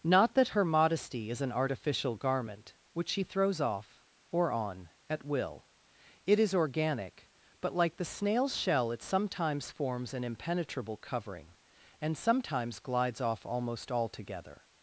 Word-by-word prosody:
Not 185 +7 +7
that 255 -4 +4
her 200 - +6
modesty 155 -8 +2
is 120 +4 -4
an 135 -2 0
artificial 135 0 0
garment, 115 -4 -2 0.2
which 170 +1 -3
she 195 - +1
throws 195 -3 +1
off 100 -8 -3 0.3
or 170 -1 +2
on 95 -6 -4 0.2
at 155 -3 -3
will. 145 -3 -3 0.6
It 205 +2 +6
is 210 -4 +4
organic, 155 - 0 0.3
but - - -2
like 170 -2 +3
the 180 - -3
snail's 230 +10 +1
shell, 120 -2 +2
it 120 - -7
sometimes 175 -7 -1
forms 125 -3 -3
an 125 - -3
impenetrable 125 -3 -3
covering, 95 - -7 0.4
and 155 0 -1
sometimes 135 - +1
glides 125 0 -1
off 115 -4 -1
almost 120 +1 -4
altogether. 115 -2 -5
135 Hz, 145 wpm, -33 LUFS, 120-170 Hz, 0.6 s, Not